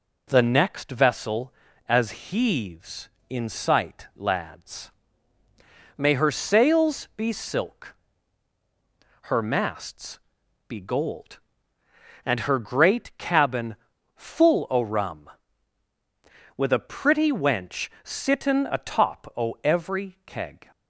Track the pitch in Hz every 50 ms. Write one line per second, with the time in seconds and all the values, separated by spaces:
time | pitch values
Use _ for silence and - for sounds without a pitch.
0 | _ _ _ _ _ - 139 127 120 120 123 139 175 190 - - - - 131 110
1 | 135 123 120 - - 113 107 113 127 131 _ _ _ _ _ _ _ - 117 123
2 | 117 107 - - - - 175 220 254 240 185 127 107 90 82 82 _ - - -
3 | - _ _ _ _ _ 127 123 117 110 - - - - 151 123 92 85 - -
4 | - - _ - 98 101 92 90 82 80 - - _ - - - - - _ _
5 | _ _ _ _ _ _ _ _ _ _ _ _ _ _ _ - - - _ -
6 | 143 147 147 123 156 151 127 - - - 202 220 247 302 330 330 320 311 285 -
7 | - _ _ - 220 226 214 - - - - 123 92 - _ _ - - - _
8 | _ _ _ _ _ _ _ _ _ _ _ _ _ _ _ _ _ _ _ _
9 | _ _ _ _ _ - 139 117 107 107 131 180 214 135 80 - - - - _
10 | - - - _ _ _ _ _ _ _ _ _ _ _ 117 104 92 101 123 135
11 | 165 147 90 78 - _ - - _ _ _ _ _ _ _ _ _ _ _ _
12 | _ - - - _ 131 123 120 - - 139 127 107 - 127 127 156 185 226 240
13 | _ - _ - - - 180 160 147 131 123 123 117 113 107 _ _ _ _ _
14 | _ _ _ _ - - - - 330 339 285 175 139 - 131 123 120 104 107 107
15 | 101 90 80 78 73 71 - _ _ _ _ _ _ _ _ _ _ _ _ _
16 | _ _ _ _ _ - _ - - - _ - 139 123 131 117 - - - -
17 | - 269 311 294 311 302 277 185 143 143 123 98 92 87 - - - - - -
18 | _ - - - - 269 277 277 - 277 269 269 277 - - - _ - - -
19 | 214 - - _ - - _ 120 117 117 - _ - 147 165 175 160 - 190 190
20 | 202 190 175 _ _ - - 120 92 73 71 78 - _ _ _ _